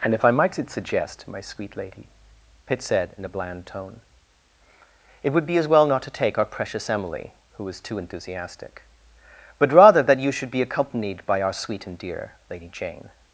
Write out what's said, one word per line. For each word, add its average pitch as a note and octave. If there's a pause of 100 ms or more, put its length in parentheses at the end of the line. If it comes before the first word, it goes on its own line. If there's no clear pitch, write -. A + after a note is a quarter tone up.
"And A2
if A2
I A#2+
might D#3+ (140)
suggest, -
my G2
sweet -
lady," G2 (560)
Pitt B2+
said F#2
in G2
a F#2+
bland F2+
tone, G2 (1200)
"it C3+
would D#3
be F3
as D#3
well D3+
not C3+
to -
take A2+
our G#2+
precious -
Emily, F#2+ (200)
who G2+
is F#2
too G#2+
enthusiastic; F2+ (720)
but C#3
rather F3
that C3
you C#3
should C3+
be B2+
accompanied A#2
by G2
our F#2+
sweet -
and F2+
dear - (160)
Lady E2+
Jane." E2 (240)